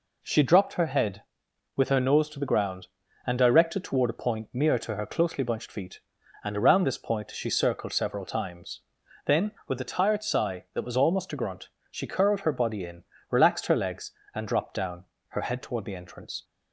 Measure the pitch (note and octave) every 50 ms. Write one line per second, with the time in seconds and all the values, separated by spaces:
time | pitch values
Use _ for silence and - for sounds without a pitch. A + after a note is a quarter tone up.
0 | _ _ _ _ _ - - D#3 C#3 A#2 D#3+ F#3+ G3 - - - E3+ C#3+ B2+ C#3+
1 | A#2 G#2 F#2+ G2+ _ _ _ _ _ _ _ _ _ _ _ - C3+ - C#3 C3
2 | B2+ C3 C#3+ D3+ D3+ - - C#3 C#3 B2+ A#2+ G#2+ G2+ G2 F#2 F#2 F#2 _ _ _
3 | _ _ _ _ _ B2+ B2 A#2+ B2+ B2 A#2+ D#3 F3 - - F#3+ F#3 - - C3
4 | B2+ A#2 A#2+ - - B2+ A2+ A2 A2 _ - B2+ D3 D#3 C3+ A2+ - - G#2+ G2
5 | G#2+ - - - E3+ E3 - - B2+ A#2 A#2 A2 - - - G#2+ F#2 F#2+ - -
6 | _ _ _ _ _ _ - - - G#2+ G#2 G#2 G#2+ C3+ E3+ G3 F#3 C#3 B2 -
7 | - - A#2 G#2+ G#2+ - - - - A#2 - - - B2+ A2+ - - G2+ - -
8 | A2+ G#2 - G2+ F#2+ - - A2+ G2+ F2+ F2 F2 F2 - - - _ _ _ _
9 | _ _ - - _ - C#3+ D#3+ G3+ G#3 _ - - - C3+ A#2+ B2 - - -
10 | F#3 G#3 G#3+ G#3 - - - B2+ A2 G2+ F#2+ F2+ - _ _ B2 G#2 B2 A2+ B2+
11 | C3+ E3 F#3 F#3+ - - - C3 A#2+ G2 F#2 F2+ - - _ _ _ _ - -
12 | - - - - G3 G3+ G#3 F#3+ - D#3+ C#3 A#2+ B2 A2+ A2 G2+ F2+ F2 F2 F2
13 | - _ _ - _ _ - B2 D3 F3 - - - - D#3+ A#2+ G2+ F#2 F2+ -
14 | - - _ _ _ _ _ A2 A2 G#2+ A#2+ G#2 - - - G#2+ F#2+ F2+ F2 F2
15 | F#2 _ _ _ _ _ - G#2 G#2 - B2+ C3 - - B2+ A2+ G2 G#2+ G2 F2+
16 | F2+ F2 - - F#2 - - - _ _ _ _ _ _